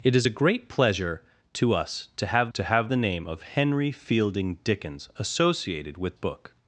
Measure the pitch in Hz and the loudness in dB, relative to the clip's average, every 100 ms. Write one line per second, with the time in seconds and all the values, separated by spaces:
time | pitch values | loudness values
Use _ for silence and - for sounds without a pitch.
0 | 135 127 120 107 151 247 - - 123 95 | 4 4 2 2 2 2 -4 2 4 4
1 | 87 80 _ _ _ - 120 92 76 - | -4 -6 _ _ _ 0 2 2 -2 -10
2 | - - 98 117 117 - 98 113 113 127 | -12 -8 0 0 0 -4 0 0 2 0
3 | 110 87 82 82 - - 143 143 143 135 | 0 -2 -6 -10 -4 0 0 0 -2 -6
4 | - 113 104 98 95 85 - 101 80 71 | 0 2 2 0 -4 -2 -2 -2 -4 -12
5 | - - 104 - 170 170 - 80 73 78 | -16 -10 -6 0 0 0 -6 -6 -8 -6
6 | 92 _ 92 - - _ | -6 _ -6 -6 -18 _